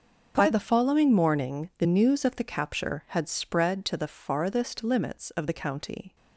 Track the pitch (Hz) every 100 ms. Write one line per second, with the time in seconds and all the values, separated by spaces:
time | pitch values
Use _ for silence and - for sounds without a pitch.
0 | _ _ _ - 302 214 - 233 254 294
1 | 294 208 165 151 131 143 160 _ 175 180
2 | 240 277 254 - - - 151 - - 151
3 | - 175 156 - - 170 170 196 - 165
4 | 151 - - 143 180 240 240 - 220 247
5 | 139 - - - 151 160 151 139 - -
6 | - _ _